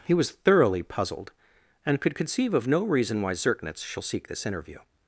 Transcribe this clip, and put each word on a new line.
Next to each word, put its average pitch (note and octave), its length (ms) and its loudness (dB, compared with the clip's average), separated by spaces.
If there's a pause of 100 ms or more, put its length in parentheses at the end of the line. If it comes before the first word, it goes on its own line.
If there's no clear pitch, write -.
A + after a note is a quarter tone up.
He E3 80 2
was E3 180 2
thoroughly A#2 520 4
puzzled, - 480 -6 (540)
and C#3+ 160 0
could D3+ 140 0
conceive A3 380 -2
of B2 140 0
no D#3 160 2
reason B2 380 0
why F#2+ 120 -2
Zirknitz E2+ 500 -2
shall - 200 -8
seek - 240 -6
this - 200 -10
interview. E2 340 -6 (300)